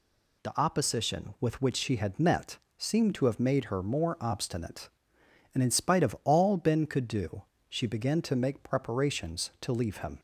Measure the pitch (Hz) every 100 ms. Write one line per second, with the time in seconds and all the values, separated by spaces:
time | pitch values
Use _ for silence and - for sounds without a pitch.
0 | _ _ _ _ 110 - 156 - - 120
1 | - 95 98 - 117 - 131 - - 120
2 | 104 - 170 123 - - _ _ - 214
3 | 220 - 123 104 123 139 - 95 95 139
4 | 170 - 117 - - 90 85 - - _
5 | _ _ _ _ _ 131 127 - - 185
6 | 135 - - 156 190 190 160 156 151 139
7 | 117 107 82 95 - _ _ - 117 113
8 | 127 160 - 127 131 135 - 131 - 120
9 | 143 - 82 82 - _ - 120 117 -
10 | 78 73